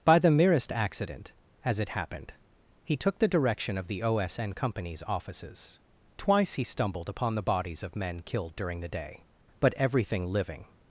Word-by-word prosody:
By 160 0 +10
the 170 -1 +7
merest 160 -3 +6
accident, 110 -3 -3 0.3
as - - 0
it - - -1
happened, - - -6 0.5
he 155 - 0
took 195 +7 0
the 220 - +6
direction 125 - +1
of 95 - -4
the 95 0 -5
O 115 -1 +2
S 95 +1 0
N 105 -4 -3
Company's 95 - -4
offices. - - -5 0.4
Twice 200 -2 +4
he 130 - 0
stumbled 95 -7 -2
upon 110 +3 -2
the 105 - -2
bodies 90 -4 -1
of 95 - -8
men 90 -4 -4
killed 85 -3 -5
during 90 -2 -5
the 85 - -7
day. - - -9 0.3
But - - +5
everything 120 -8 +1
living 95 +2 -3
105 Hz, 180 wpm, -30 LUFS, 90-135 Hz, 0.5 s, By